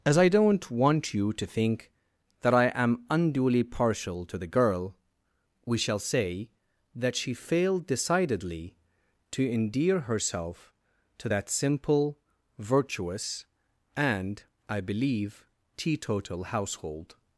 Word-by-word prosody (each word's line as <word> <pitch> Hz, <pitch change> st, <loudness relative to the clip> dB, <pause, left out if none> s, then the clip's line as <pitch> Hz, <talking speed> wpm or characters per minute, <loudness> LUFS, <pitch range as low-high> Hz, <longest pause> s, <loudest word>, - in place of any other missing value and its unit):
As 145 Hz, +2 st, +5 dB
I 180 Hz, 0 st, +9 dB
don't 205 Hz, -5 st, +4 dB
want 145 Hz, +6 st, +3 dB
you 105 Hz, 0 st, 0 dB
to 110 Hz, -, -5 dB
think 110 Hz, 0 st, -2 dB, 0.5 s
that 125 Hz, 0 st, +5 dB
I 125 Hz, 0 st, +6 dB
am 120 Hz, -1 st, +1 dB
unduly 135 Hz, -7 st, +3 dB
partial 110 Hz, -7 st, -2 dB
to 90 Hz, -, -8 dB
the 90 Hz, -1 st, -8 dB
girl 95 Hz, -2 st, +1 dB, 0.7 s
we 120 Hz, -1 st, -1 dB
shall 105 Hz, -1 st, 0 dB
say 95 Hz, +2 st, -2 dB, 0.5 s
that 125 Hz, 0 st, -1 dB
she 125 Hz, -, -2 dB
failed 175 Hz, +6 st, 0 dB
decidedly 110 Hz, -, -1 dB, 0.6 s
to 130 Hz, -, 0 dB
endear 130 Hz, -, +1 dB
herself 90 Hz, -, -4 dB, 0.5 s
to -, -, -6 dB
that 100 Hz, -3 st, -1 dB
simple, 145 Hz, +1 st, +1 dB, 0.4 s
virtuous 105 Hz, -5 st, -2 dB, 0.5 s
and, 105 Hz, -8 st, -1 dB, 0.3 s
I 105 Hz, -1 st, -3 dB
believe, 105 Hz, +2 st, -3 dB, 0.3 s
teetotal 100 Hz, -, -3 dB
household. 95 Hz, -7 st, -6 dB
120 Hz, 115 wpm, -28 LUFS, 100-145 Hz, 0.7 s, I